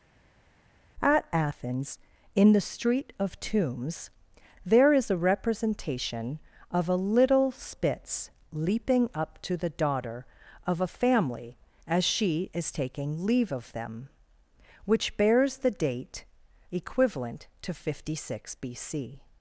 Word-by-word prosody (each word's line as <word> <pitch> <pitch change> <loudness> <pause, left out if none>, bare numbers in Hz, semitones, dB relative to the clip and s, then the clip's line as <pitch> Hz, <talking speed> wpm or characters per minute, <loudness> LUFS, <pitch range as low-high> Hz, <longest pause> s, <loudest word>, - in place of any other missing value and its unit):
At 295 +2 +5
Athens, 140 -4 -2 0.4
in 210 +1 +9
the 205 - +5
Street 240 +7 -1
of 195 -2 -3
Tombs, 160 - -3 0.5
there 250 +10 +8
is 265 -7 +3
a 190 - +3
representation 175 - -1 0.3
of 175 0 0
a 180 - +3
little 260 +8 +4
Spitz - - -4 0.2
leaping 225 +10 +1
up 155 0 -5
to 180 - -2
the 175 +1 -2
daughter 130 -6 -3 0.4
of 180 0 -1
a 185 - +2
family 145 - 0 0.3
as 175 +2 +2
she 180 -2 +1
is 170 -1 -3
taking 145 +5 -4
leave 235 - +2
of 125 -3 -8
them, 115 +3 -9 0.8
which 220 +2 +1
bears 250 +6 +4
the 260 -1 +2
date 135 -9 -4 0.5
equivalent 180 - -1
to 180 - -5
fifty 155 0 -6
six 105 - -8
B 130 -2 -9
C. 135 +1 -8
175 Hz, 125 wpm, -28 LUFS, 140-225 Hz, 0.8 s, in